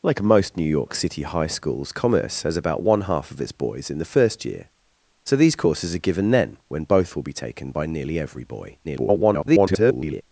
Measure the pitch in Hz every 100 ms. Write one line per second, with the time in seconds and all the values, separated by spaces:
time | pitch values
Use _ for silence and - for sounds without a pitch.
0 | - 143 104 107 92 - 78 76 - -
1 | 85 - 71 85 80 - - 62 69 -
2 | 120 101 - - 85 82 80 80 104 104
3 | 95 80 - 67 67 - 62 58 - 73
4 | 80 143 113 - 58 50 - _ _ _
5 | _ _ - 135 160 147 - 78 87 87
6 | 92 87 104 123 71 - _ 73 78 95
7 | 87 - 67 69 62 - 67 69 78 80
8 | 69 82 69 - 62 55 50 - 80 67
9 | - 98 107 101 - 156 95 92 117 127
10 | 156 92 _